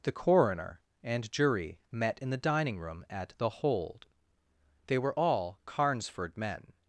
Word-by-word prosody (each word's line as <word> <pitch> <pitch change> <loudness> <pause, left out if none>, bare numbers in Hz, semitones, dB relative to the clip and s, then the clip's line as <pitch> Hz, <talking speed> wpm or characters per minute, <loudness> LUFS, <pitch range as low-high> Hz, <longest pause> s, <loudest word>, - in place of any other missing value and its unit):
The - - 0
coroner 115 - +4 0.2
and 115 -2 -3
jury 115 - +2
met 115 -1 -1
in 130 -1 -5
the 130 - -1
dining 150 - +1
room 80 +1 -10
at - - -8
The - - +1
Hold; - - -2 0.8
they 130 - +3
were 135 +2 0
all 125 - +1
Carnesford 110 - -1
men. 105 -7 -6
115 Hz, 150 wpm, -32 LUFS, 95-140 Hz, 0.8 s, coroner